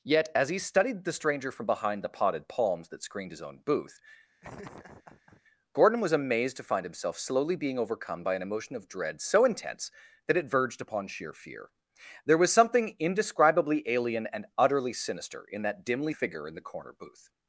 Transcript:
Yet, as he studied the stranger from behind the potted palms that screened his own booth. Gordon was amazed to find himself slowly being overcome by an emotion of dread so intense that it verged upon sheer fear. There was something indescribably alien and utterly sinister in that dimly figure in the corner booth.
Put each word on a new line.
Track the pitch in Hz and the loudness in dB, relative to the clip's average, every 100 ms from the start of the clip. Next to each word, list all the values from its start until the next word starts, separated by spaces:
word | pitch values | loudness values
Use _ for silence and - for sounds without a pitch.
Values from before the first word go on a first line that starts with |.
Yet, | - 151 156 | 2 2 2
as | - 135 | 0 0
he | 190 | -2
studied | - 190 233 208 | 2 2 2 -2
the | 175 | -6
stranger | - 156 143 131 | -2 -2 -2 -6
from | - 110 | -6 -2
behind | 104 104 104 | 0 0 -2
the | 101 | -6
potted | - 101 82 - | 0 0 0 -6
palms | - 110 85 82 | 0 0 0 -6
that | - | -14
screened | - 101 92 | -10 -10 -10
his | 78 | -12
own | 76 69 | -14 -10
booth. | - 127 69 - - - _ _ - - 202 - - - - - _ - _ _ _ | -2 -2 -2 -20 -20 -20 _ _ -18 -16 -16 -16 -20 -20 -20 -20 _ -20 _ _ _
Gordon | - 190 233 | 6 6 6
was | 190 | 2
amazed | 151 135 113 131 - | 0 2 0 0 -4
to | |
find | - 98 | -2 -2
himself | 90 - 90 - | -2 -6 -6 -6
slowly | - 131 151 | -2 0 0
being | 180 139 127 | -2 -2 -2
overcome | 110 107 - 85 | -4 -4 -6 -6
by | 87 | -2
an | 95 | -2
emotion | 92 107 - | -2 -6 -6
of | 127 - | -12 -10
dread | 95 80 78 | -6 -6 -6
so | - 202 | 2 4
intense | 254 - 69 53 - - - _ - | 4 0 -8 -10 -14 -16 -20 _ -2
that | 160 | -2
it | 139 | 2
verged | 135 127 - | 0 0 -6
upon | - 107 98 | -6 -6 -6
sheer | - 80 | -10 -12
fear. | - - 55 - _ _ _ - - | -12 -16 -16 -18 _ _ _ -20 -8
There | - 160 | 2 4
was | 175 | 6
something | - 226 247 220 - | 6 6 4 0 -2
indescribably | 160 190 208 - 156 160 147 151 113 | -2 0 -2 6 6 6 2 0 0
alien | 123 120 113 110 | 0 0 -2 -4
and | 107 104 - | -8 -6 4
utterly | 135 139 127 | 4 4 -2
sinister | 120 - 90 - - - | -6 -6 -8 -8 -14 -10
in | 104 | -4
that | 104 101 | -4 -4
dimly | 104 123 151 | -4 -2 -2
figure | 147 107 78 76 | -2 -4 -4 -10
in | |
the | 82 | -12
corner | - 85 65 - | -12 -14 -14 -18
booth. | 92 - - _ | -20 -20 -20 _